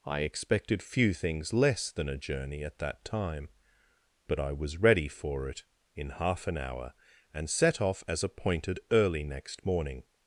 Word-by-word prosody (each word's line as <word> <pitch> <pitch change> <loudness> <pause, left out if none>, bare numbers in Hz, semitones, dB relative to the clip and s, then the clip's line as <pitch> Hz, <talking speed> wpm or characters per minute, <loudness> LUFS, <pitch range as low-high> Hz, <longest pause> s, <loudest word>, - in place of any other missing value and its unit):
I 75 +1 -2
expected 75 - 0
few 115 -6 +3
things 80 -1 -3
less 130 -1 +4
than 75 - -4
a 70 - -4
journey 70 0 -6
at 75 - -9
that - - -5
time, 90 -10 -4 0.8
but - - 0
I 70 -2 -1
was 75 +2 -5
ready 95 -6 +7
for 70 -1 -5
it 65 - -9 0.3
in 70 -1 -7
half 90 +4 -2
an 85 - -1
hour 65 -3 -7 0.4
and 75 +1 -6
set 165 - +5
off 95 -2 0
as - - 0
appointed 90 +1 -2
early 95 -9 +5
next 70 +5 -9
morning. 75 -9 -1
75 Hz, 170 wpm, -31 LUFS, 70-95 Hz, 0.8 s, ready